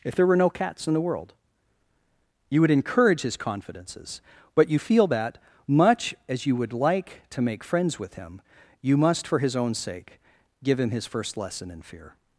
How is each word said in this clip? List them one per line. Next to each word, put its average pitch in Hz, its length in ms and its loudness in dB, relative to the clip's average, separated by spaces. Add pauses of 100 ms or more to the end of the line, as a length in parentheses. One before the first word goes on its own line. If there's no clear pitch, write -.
If - 120 -6
there 180 120 4
were 185 80 4
no 180 140 4
cats - 380 -6
in 160 60 0
the 156 80 2
world, 110 320 -6 (1160)
you 147 120 4
would 160 100 6
encourage 175 500 4
his 120 160 -6
confidences, - 840 -10 (340)
but 160 120 6
you 156 120 0
feel 220 280 4
that, 117 300 -4 (300)
much 170 480 4 (120)
as 127 180 -6
you 131 100 2
would 120 180 -4
like 160 560 -2
to - 120 -6
make 117 220 -4
friends 175 360 -2
with 92 160 -12
him, 90 260 -16 (400)
you 135 160 2
must, 160 300 2
for 165 120 0
his 131 160 0
own 120 180 -2
sake, - 460 -10 (440)
give 131 160 0
him 120 100 0
his 113 160 -6
first - 320 -8
lesson 95 320 -10
in 82 120 -16
fear. 78 340 -20 (220)